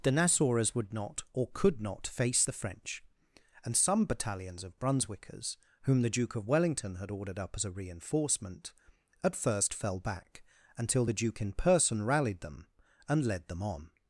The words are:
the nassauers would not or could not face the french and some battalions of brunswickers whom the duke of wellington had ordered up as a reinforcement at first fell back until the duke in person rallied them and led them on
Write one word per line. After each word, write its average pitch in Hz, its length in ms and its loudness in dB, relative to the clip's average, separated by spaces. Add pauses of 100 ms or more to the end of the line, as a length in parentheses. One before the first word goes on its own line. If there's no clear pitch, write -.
the 135 80 6
nassauers 131 600 4
would 104 200 -2
not 107 280 -6 (100)
or 127 220 -2
could 170 260 2
not 104 280 -6
face - 380 2
the - 120 0
french - 480 -8 (640)
and 117 100 -2
some 208 300 4
battalions 92 580 -4
of 92 160 -14
brunswickers - 800 -2 (260)
whom 131 200 6
the 117 120 2
duke 120 220 0
of 101 100 -4
wellington 143 480 2
had 98 160 -8
ordered 98 260 -6
up 95 200 -8
as - 100 -4
a 101 60 -4
reinforcement 92 1040 -4 (480)
at - 120 0
first 104 380 0
fell 95 260 -4
back 90 440 -8 (340)
until 120 300 2
the 110 80 0
duke 110 260 -2
in 101 140 -4
person 147 500 4
rallied 123 380 0
them 73 260 -12 (400)
and 147 180 2
led 92 220 -2
them 87 160 -6
on 82 280 -6 (180)